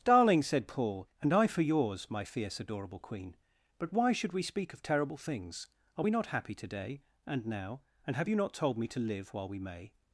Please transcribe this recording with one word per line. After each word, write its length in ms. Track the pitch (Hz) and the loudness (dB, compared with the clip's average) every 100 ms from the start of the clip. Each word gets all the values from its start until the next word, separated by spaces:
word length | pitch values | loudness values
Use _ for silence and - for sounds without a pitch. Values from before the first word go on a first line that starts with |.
"Darling," 380 | - 247 233 165 | 8 8 10 6
said 260 | 139 147 107 | 4 0 -2
Paul, 400 | - 113 95 - _ | -2 -2 -2 -10 _
"and 100 | 147 | 2
I 160 | 185 220 | 4 4
for 140 | - | 2
yours, 480 | 151 156 113 95 - | 2 4 2 -2 -6
my 160 | 107 | -8
fierce, 360 | 101 120 101 - | -6 -4 -4 -6
adorable 400 | 101 104 98 98 | -6 -6 -8 -12
Queen. 360 | - 104 92 - _ _ _ _ | -10 -10 -10 -14 _ _ _ _
But 140 | 165 | -2
why 200 | 208 247 | 2 2
should 200 | 233 208 | 2 -2
we 80 | 185 | -4
speak 320 | 175 - 185 | -4 -4 -6
of 80 | - | -8
terrible 360 | - 147 143 151 | 0 2 2 -4
things? 500 | - 127 87 - - _ _ - | -6 -6 -8 -12 -16 _ _ -2
Are 80 | |
we 80 | 202 | 0
not 160 | 226 - | 2 0
happy 280 | 123 - | -4 -4
today, 460 | 104 98 101 104 139 _ _ - | -10 -8 -6 -6 -10 _ _ -6
and 200 | 135 110 | -4 -2
now, 340 | 107 95 131 _ _ - | -6 -6 -10 _ _ -6
and 80 | |
have 140 | 135 170 | -4 0
you 80 | |
not 180 | 214 196 | 0 0
told 240 | - 147 113 | 0 -2 0
me 100 | 113 | -4
to 100 | 123 | -2
live 340 | 110 101 98 | -2 -4 -6
while 160 | 104 98 | -8 -8
we 100 | 101 | -8
may?" 340 | 95 87 101 _ _ | -8 -10 -16 _ _